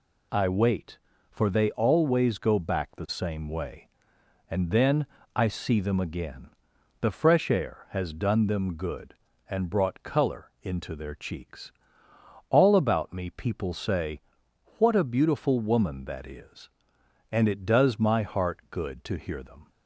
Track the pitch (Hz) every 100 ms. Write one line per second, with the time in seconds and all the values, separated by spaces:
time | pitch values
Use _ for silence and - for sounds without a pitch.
0 | _ _ _ 101 95 95 117 95 - -
1 | _ _ _ - 107 101 107 - 117 165
2 | 151 123 123 104 113 104 85 82 76 -
3 | 82 - 87 78 76 80 67 71 _ _
4 | _ _ _ _ _ 92 87 107 135 147
5 | 143 _ _ - 113 - - 113 95 95
6 | 90 85 80 65 - _ _ _ _ _
7 | 110 - 156 170 - 104 71 - - 98
8 | 87 78 98 110 104 104 95 80 90 71
9 | - - _ _ - 95 90 101 95 -
10 | - 151 127 64 - _ 101 90 - 76
11 | 73 73 - 76 - - - _ _ _
12 | _ - - - _ 135 196 202 123 87
13 | - 92 90 - 120 104 92 85 - 92
14 | 78 76 _ _ _ _ _ _ 226 214
15 | 139 120 156 147 - 127 107 117 90 67
16 | 67 65 67 65 - - - _ _ _
17 | _ _ _ 113 107 101 98 117 135 107
18 | 110 113 104 101 87 - _ 92 76 64
19 | - 87 - 73 67 71 - _